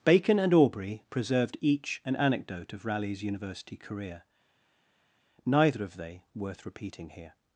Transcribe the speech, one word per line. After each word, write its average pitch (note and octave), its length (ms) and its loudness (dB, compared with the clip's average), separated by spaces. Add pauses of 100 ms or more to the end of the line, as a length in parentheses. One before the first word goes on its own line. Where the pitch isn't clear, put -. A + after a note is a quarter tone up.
Bacon G3 360 6
and F#3+ 120 2
Aubrey A2 600 4
preserved B2+ 500 0
each C#3+ 440 -2
an C3 120 -4
anecdote A#2 540 -2
of G#2 140 -14
Raleigh's G#2 380 -4
university G2+ 540 -8
career, G2 480 -12 (1200)
neither C#3 380 2
of F#2 140 -8
they F2 260 -12 (100)
worth G2 320 -8
repeating F#2 460 -12
here. E2+ 220 -18 (220)